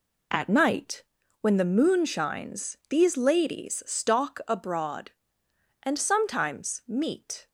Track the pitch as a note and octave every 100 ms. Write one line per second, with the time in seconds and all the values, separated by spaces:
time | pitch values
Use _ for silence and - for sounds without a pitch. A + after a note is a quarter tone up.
0 | _ _ _ D#3+ D#3 A#3 D#4 G#2+ - -
1 | _ _ _ _ G#3+ G3 F3+ F#3+ D#4+ F#4
2 | D#4 - D3 - - - - - _ D4
3 | F4 C4+ B3 F4 D#4 - - - - -
4 | - A3+ F#3+ - - A3+ F#3 E3+ D#3 C#3+
5 | - _ _ _ _ _ _ _ C4+ D4
6 | - G#4 A4 A#3+ D3+ C#3 - - - A3+
7 | D4+ - - - _